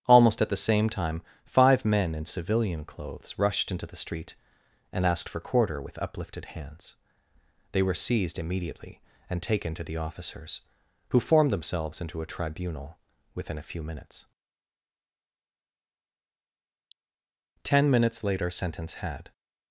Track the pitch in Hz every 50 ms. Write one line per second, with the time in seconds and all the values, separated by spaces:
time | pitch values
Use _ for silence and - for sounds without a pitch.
0 | _ - 123 123 120 113 - - 113 - 101 - - - 110 107 107 110 - 101
1 | 87 80 80 82 - - - _ _ - - 131 131 131 135 120 - 110 104 104
2 | 95 82 80 78 78 - - 87 85 - 110 117 113 98 85 78 73 - - -
3 | 73 73 65 - - - - - 98 101 - - - - 95 85 - - - -
4 | - - 85 82 85 - - _ _ _ _ _ _ _ _ _ _ _ - 92
5 | 92 90 85 - - - - 82 - - - 123 113 80 78 71 67 - - -
6 | - - - - 85 - - 85 - - - 82 73 69 73 - - - - _
7 | _ _ _ _ _ _ _ _ _ _ _ _ _ _ - 95 95 95 87 -
8 | - - 123 110 95 82 - - 82 82 90 92 90 80 - - - - - _
9 | _ _ _ _ _ - 90 87 - - 110 104 - 82 80 - 80 80 80 80
10 | 80 78 - - - - - - 76 - - - _ _ _ _ _ _ _ _
11 | _ _ - 123 - - 160 156 151 139 110 87 - - - 82 78 78 - -
12 | 85 80 - 82 80 - - - 85 80 78 87 90 87 80 71 71 71 - _
13 | _ _ _ _ _ _ _ 90 87 - 82 76 - - - 85 76 78 80 71
14 | - _ - - - _ _ _ _ _ _ _ _ _ _ _ _ _ _ _
15 | _ _ _ _ _ _ _ _ _ _ _ _ _ _ _ _ _ _ _ _
16 | _ _ _ _ _ _ _ _ _ _ _ _ _ _ _ _ _ _ - _
17 | _ _ _ _ _ _ _ _ _ _ _ _ _ - 143 143 143 147 127 120
18 | 117 117 - - - 101 98 90 87 87 - - 95 87 - - 82 82 - -
19 | - 82 71 - - - _ _ _ _ _ _ _ _